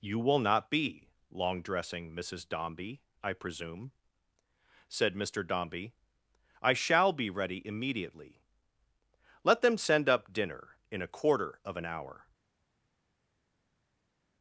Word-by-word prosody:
"You 105 +1 -3
will 140 +5 +4
not 105 -5 +3
be 150 +1 0 0.2
long 90 0 -2
dressing, 85 -2 -5
Missus 90 0 -7
Dombey, 85 - -7 0.2
I 100 -2 -2
presume?" 85 - -9 1.0
said - - +1
Mister 100 +1 -3
Dombey. 90 +4 -4 0.7
"I 125 - +6
shall 165 +9 +6
be 130 - -2
ready 95 0 -5
immediately." 115 +6 -6 1.0
"Let 230 0 +6
them 240 -2 +6
send 155 -6 +4
up 125 -6 +4
dinner - - -5
in - - -6
a - - -5
quarter - - +1
of 100 -1 -8
an 85 - -6
hour." 80 -6 -9
100 Hz, 120 wpm, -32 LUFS, 85-130 Hz, 1.0 s, I